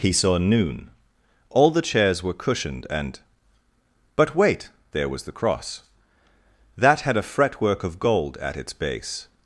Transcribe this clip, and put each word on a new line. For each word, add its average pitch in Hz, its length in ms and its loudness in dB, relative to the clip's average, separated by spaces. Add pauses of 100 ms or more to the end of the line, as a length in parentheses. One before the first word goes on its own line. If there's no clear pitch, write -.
He 95 120 2
saw 90 260 2
noon. 90 500 0 (600)
All 139 180 6
the 160 140 0
chairs 95 400 2
were 92 100 -4
cushioned - 560 -6
and 71 300 -6 (960)
But 151 200 0
wait! 185 340 2 (240)
there 71 140 0
was 67 180 -6
the - 60 -10
cross! - 520 -4 (920)
That 139 260 4
had 127 160 0
a 104 40 2
fretwork 110 640 0
of 87 160 -6
gold 92 380 0
at 69 200 -8
its - 160 -12
base. - 540 -8 (180)